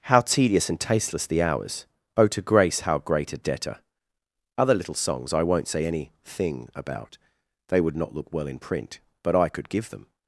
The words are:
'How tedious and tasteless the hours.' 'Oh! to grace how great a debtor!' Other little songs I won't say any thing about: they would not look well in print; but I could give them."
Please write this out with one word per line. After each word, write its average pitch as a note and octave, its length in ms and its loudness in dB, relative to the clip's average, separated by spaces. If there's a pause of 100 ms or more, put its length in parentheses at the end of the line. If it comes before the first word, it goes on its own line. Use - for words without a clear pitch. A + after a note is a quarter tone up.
'How B2 160 8
tedious A2+ 480 2
and E2+ 100 -2
tasteless - 480 -2
the D#2+ 140 0
hours.' C2+ 440 -2 (320)
'Oh! A2 100 8
to G2+ 140 -4
grace G2 400 4
how D2+ 180 0
great D2+ 340 -2
a C#2+ 40 -10
debtor!' - 420 -6 (800)
Other C3 160 4
little E2+ 200 -2
songs C2 400 -4
I D#2+ 100 2
won't F2 240 0
say D#2+ 180 -4
any E2 260 -6 (120)
thing C#2 520 -6
about: B1+ 420 -10 (520)
they F2+ 120 4
would D#2+ 140 0
not D#2+ 180 -4
look D2 180 -10
well D2+ 160 -4
in C2+ 120 -10
print; - 420 -8 (240)
but E2+ 120 0
I F2 140 6
could - 200 -10
give A2 220 -4
them." - 160 -16 (200)